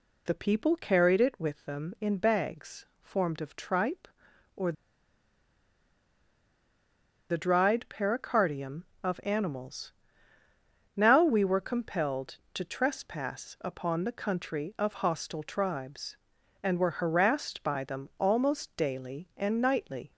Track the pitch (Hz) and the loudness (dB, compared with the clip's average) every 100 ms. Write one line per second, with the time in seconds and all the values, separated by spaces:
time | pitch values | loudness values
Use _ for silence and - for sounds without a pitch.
0 | _ _ - 170 - 214 302 339 - 185 | _ _ -6 -2 0 2 2 0 2 6
1 | 175 190 254 - 160 - - 143 160 - | 6 6 2 2 -6 -4 -8 -8 -8 -4
2 | 208 196 220 214 147 156 - - - _ | -2 2 2 2 -2 -8 -16 -18 -20 _
3 | - 190 175 160 151 - - 180 226 359 | -6 -2 -2 -2 -8 -10 -2 0 0 -4
4 | - _ _ _ _ - 185 156 _ _ | -14 _ _ _ _ -4 -4 -4 _ _
5 | _ _ _ _ _ _ _ _ _ _ | _ _ _ _ _ _ _ _ _ _
6 | _ _ _ _ _ _ _ _ _ _ | _ _ _ _ _ _ _ _ _ _
7 | _ _ _ 165 175 180 190 233 - - | _ _ _ -2 2 4 4 2 -4 -4
8 | 202 247 - 233 185 139 135 147 - _ | -2 -2 0 2 2 0 -6 -10 -12 _
9 | 185 180 202 208 196 131 131 - - _ | -4 -4 -2 -2 -2 -4 -10 -14 -16 _
10 | _ _ _ _ _ _ _ _ _ - | _ _ _ _ _ _ _ _ _ 2
11 | 214 277 339 220 196 190 - 240 233 196 | 6 6 6 4 2 0 0 -6 -4 -2
12 | 147 131 131 - _ - 175 - 269 - | 0 -2 -6 -14 _ -10 -8 -2 -2 -2
13 | - 160 131 127 - - 185 - 170 165 | -10 -6 -6 -6 -16 -10 -10 -4 -2 -2
14 | 202 - - 185 - 156 156 - 208 - | -4 -6 -4 -4 -4 -6 -6 -4 -4 0
15 | 180 165 - 160 151 - 190 147 131 147 | -2 -2 -6 -8 -6 -2 -2 -2 -8 -12
16 | - - _ _ _ _ 196 180 180 - | -14 -16 _ _ _ _ -2 2 2 2
17 | 170 165 202 285 - - 151 143 135 135 | 2 4 4 2 -4 -6 -4 -4 -4 -8
18 | 139 - 190 226 269 294 - - 147 131 | -8 -2 2 4 2 0 -6 -2 -2 -2
19 | 127 139 180 - 202 226 254 269 - 131 | -8 -10 -12 -4 -2 2 2 0 -2 -10
20 | 143 | -8